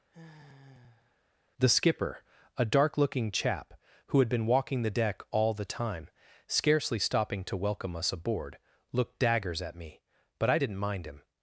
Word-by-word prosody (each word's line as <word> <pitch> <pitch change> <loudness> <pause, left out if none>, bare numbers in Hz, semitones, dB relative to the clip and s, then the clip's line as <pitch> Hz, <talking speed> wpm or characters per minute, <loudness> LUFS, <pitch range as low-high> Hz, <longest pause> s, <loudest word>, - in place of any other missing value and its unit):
"The - - +5
skipper, - - +3 0.4
a 125 - +3
dark 140 +6 +3
looking 130 -7 +1
chap, - - -2 0.3
who 140 - +4
had 130 - +5
been 115 -2 0
walking 130 +1 +2
the 110 - 0
deck 110 -2 -1
all 110 +1 +2
the 105 0 -6
time, 100 -4 -5 0.4
scarcely 150 -7 +2
stopping 100 -1 0
to - - -4
welcome 95 -2 -3
us 85 - 0
aboard, 85 -3 -5 0.3
looked 125 -1 -2
daggers 105 -9 +1
at 85 -1 -8
me, 80 -3 -14 0.4
but - - +2
I - - +5
didn't 100 -3 -1
mind 100 -3 -4
him. 70 0 -14
110 Hz, 160 wpm, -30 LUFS, 95-120 Hz, 0.4 s, The